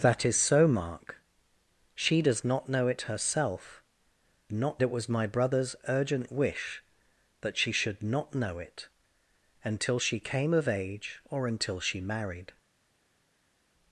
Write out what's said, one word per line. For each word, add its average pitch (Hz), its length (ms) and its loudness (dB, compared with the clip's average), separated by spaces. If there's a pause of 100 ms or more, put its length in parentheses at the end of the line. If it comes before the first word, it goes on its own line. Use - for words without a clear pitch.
"That 123 240 4
is 120 100 4
so, 156 320 6
Mark. 87 500 -2 (760)
She 160 300 2
does 127 200 2
not 127 240 0
know 131 200 0
it 123 160 -2
herself, - 800 -4 (680)
not 131 300 0
it 127 120 2
was 120 160 -4
my 113 180 0
brother's 127 500 0 (120)
urgent 135 440 -2
wish - 520 -2 (560)
that 104 160 -4
she - 160 0
should - 320 -2
not 123 300 -2
know 101 240 -2
it - 320 -14 (760)
until 117 360 0
she - 200 -2
came 139 320 0
of 156 160 4
age 98 600 -4
or 135 180 -2
until 110 320 -2
she - 220 -4
married. 95 500 -4 (1400)